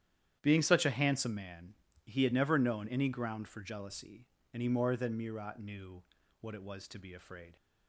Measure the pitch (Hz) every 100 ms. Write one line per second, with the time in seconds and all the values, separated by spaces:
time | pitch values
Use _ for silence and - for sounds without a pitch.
0 | _ _ _ _ 147 156 151 170 143 127
1 | 143 135 123 104 95 85 87 - _ _
2 | - 113 127 127 139 156 123 107 107 127
3 | 139 123 117 110 104 110 95 104 101 -
4 | 98 101 123 _ _ 120 120 123 123 123
5 | 123 113 113 110 104 113 104 101 95 92
6 | _ _ _ _ 110 104 98 98 - 104
7 | 92 87 - 90 85 87 _ _